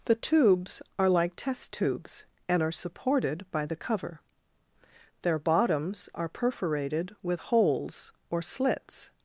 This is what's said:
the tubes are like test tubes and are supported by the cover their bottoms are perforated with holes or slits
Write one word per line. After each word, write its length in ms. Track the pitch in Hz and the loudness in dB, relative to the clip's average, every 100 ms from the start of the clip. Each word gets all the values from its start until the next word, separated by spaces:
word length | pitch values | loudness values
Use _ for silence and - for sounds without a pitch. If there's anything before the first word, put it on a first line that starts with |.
the 100 | - | 2
tubes 640 | 226 - 320 240 185 180 - - - | 0 4 4 6 4 0 -10 -8 0
are 120 | 190 | 2
like 240 | 180 175 - | 4 2 -4
test 380 | - 254 - | -6 -6 -8
tubes 520 | - 160 127 - - - _ - | -2 -2 -2 -8 -18 -18 _ -2
and 140 | 175 | 0
are 100 | 160 | 0
supported 800 | - 180 - - 285 143 160 185 | -2 -10 -6 0 0 0 -4 -4
by 160 | 156 151 | -4 -4
the 100 | 160 | -6
cover 460 | - 214 151 156 _ _ _ _ _ _ _ - - _ | -4 -4 -4 -12 _ _ _ _ _ _ _ -20 -20 _
their 160 | 175 156 | 0 2
bottoms 680 | 160 165 226 151 160 208 - | 4 4 4 0 -2 -8 -10
are 160 | - 165 | -8 -8
perforated 840 | - 240 - 170 151 139 156 180 - | -2 -2 0 -2 -2 0 -2 -4 -6
with 160 | 175 175 | -4 -4
holes 720 | - 233 185 135 147 - - _ _ | 2 4 4 2 -4 -10 -16 _ _
or 120 | 170 | -6
slits 680 | - - 262 - - - - _ | -6 -2 0 0 -6 -18 -18 _